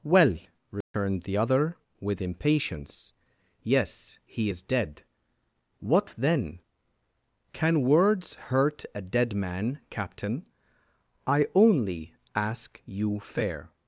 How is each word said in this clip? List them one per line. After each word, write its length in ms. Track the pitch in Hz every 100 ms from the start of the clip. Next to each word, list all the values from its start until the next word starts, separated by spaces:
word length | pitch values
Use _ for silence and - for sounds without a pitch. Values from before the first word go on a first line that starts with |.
'Well,' 340 | 147 185 143 82 - _ _
returned 520 | 101 - 107 98 95
the 140 | 98 98
other, 400 | 113 131 156 - _ _
with 240 | 101 98
impatience, 880 | 92 90 147 151 - 78 71 - - _ _ _ _ _
'yes, 560 | 110 131 104 - - -
he 240 | _ - 107
is 160 | 90
dead. 400 | - 127 85 76 _ _ _ _ _ _ _ _
What 340 | 101 175 - -
then?' 440 | 135 165 80 85 _ _ _ _ _ _ _ _ _
'Can 300 | - 156 165
words 540 | 127 151 202 208 -
hurt 500 | - - 131 143 - -
a 60 | 104
dead 340 | 92 120 123
man, 460 | 101 92 90 110 143 _
Captain? 560 | - 98 - 104 131 - _ _ _ _ _ _ _ -
I 220 | 143 -
only 640 | 190 226 165 98 87 80 _ _
ask 480 | 107 104 120 - -
you 340 | - 98 104 104
fair. 520 | - - 104 78 82 _